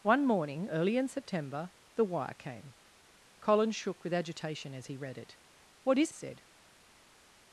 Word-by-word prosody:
One 235 +7 +7
morning, 175 - +2
early 175 +9 +2
in 260 +1 +3
September, 175 - -5 0.2
the 230 - +4
wire 180 -6 -2
came. - - -13 0.7
Colin 215 +1 +6
shook 195 -4 -4
with 175 -1 -1
agitation 155 -4 -4
as 130 -2 -11
he 140 - -8
read 135 -2 -9
it. - - -15 0.5
"What 265 0 +5
is 315 +2 +5
said. - - -11
180 Hz, 150 wpm, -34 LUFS, 155-225 Hz, 0.7 s, One